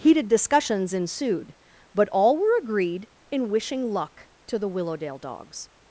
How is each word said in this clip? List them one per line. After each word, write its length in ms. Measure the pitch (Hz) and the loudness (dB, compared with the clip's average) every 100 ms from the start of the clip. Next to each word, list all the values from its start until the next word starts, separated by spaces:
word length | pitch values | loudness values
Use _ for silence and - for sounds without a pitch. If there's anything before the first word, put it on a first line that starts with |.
Heated 260 | 311 311 214 | 6 4 4
discussions 680 | 226 - 285 - 208 185 | 2 4 2 2 -2 -2
ensued, 580 | 185 175 - 269 175 - - _ - _ | -2 -4 -4 -2 -2 -6 -20 _ -20 _
but 160 | 196 208 | 0 2
all 240 | 190 214 | 4 4
were 220 | 311 415 466 | 4 2 2
agreed 480 | 247 208 180 180 208 _ _ | 0 -2 -2 -4 -12 _ _
in 220 | 277 233 | -4 0
wishing 320 | 214 - 262 | -2 -2 -4
luck 460 | 247 196 156 - - _ - | -2 -4 -6 -10 -20 _ -8
to 100 | 226 | -6
the 100 | 202 | -4
Willowdale 520 | 185 170 156 151 135 | -4 -4 -6 -8 -10
dogs. 500 | 135 110 151 - - _ _ | -12 -14 -14 -16 -18 _ _